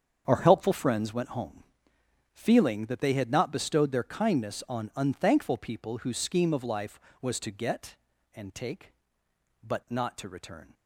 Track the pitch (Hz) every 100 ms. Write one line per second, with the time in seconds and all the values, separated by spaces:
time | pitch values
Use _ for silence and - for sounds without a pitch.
0 | _ _ - 123 170 190 - - 143 110
1 | 110 117 123 - 98 - - _ _ _
2 | _ _ _ - - 240 147 104 110 123
3 | 143 135 120 147 170 139 - 156 147 131
4 | - - 220 156 104 - - 117 107 -
5 | 139 127 185 294 - 127 - 110 110 117
6 | 131 117 - 180 170 147 120 107 104 -
7 | - _ 127 117 113 104 113 - - -
8 | _ _ _ - 98 - 120 185 - _
9 | _ _ _ _ _ _ 113 113 _ 123
10 | 120 - 101 90 - 80 - _